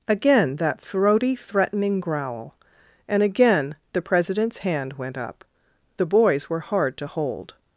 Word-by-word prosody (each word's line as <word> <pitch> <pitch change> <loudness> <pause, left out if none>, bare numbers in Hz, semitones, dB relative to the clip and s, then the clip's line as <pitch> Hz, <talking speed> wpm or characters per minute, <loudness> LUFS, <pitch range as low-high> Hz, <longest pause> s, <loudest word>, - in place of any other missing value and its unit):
Again 215 - +4
that 160 -1 -2
throaty, 210 +6 +2
threatening 200 -3 -1
growl, 140 -10 -6 0.5
and 205 0 +2
again 200 - +3 0.2
the 180 - -1
president's 190 +6 0
hand 145 -8 -3
went 130 -1 -9
up 120 - -9 0.5
the 185 - +1
boys 200 -7 +3
were 165 0 -3
hard 160 -6 -1
to 145 - -6
hold. 150 -3 -6
185 Hz, 140 wpm, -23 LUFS, 145-205 Hz, 0.5 s, Again